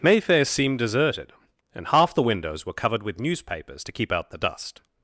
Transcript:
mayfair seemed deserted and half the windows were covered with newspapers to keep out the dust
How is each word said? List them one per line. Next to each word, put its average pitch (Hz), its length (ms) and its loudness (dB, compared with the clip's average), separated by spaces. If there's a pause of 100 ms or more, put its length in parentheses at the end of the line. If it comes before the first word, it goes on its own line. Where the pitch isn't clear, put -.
mayfair 175 420 4
seemed 135 340 0
deserted 120 520 0 (440)
and 85 120 -10
half 165 280 4
the 143 80 4
windows 82 420 -2
were 90 80 -8
covered 110 300 -2
with 98 160 -8
newspapers 104 640 -8
to - 80 -12
keep 107 220 -2
out 87 160 -4
the - 80 -16
dust - 420 -8 (240)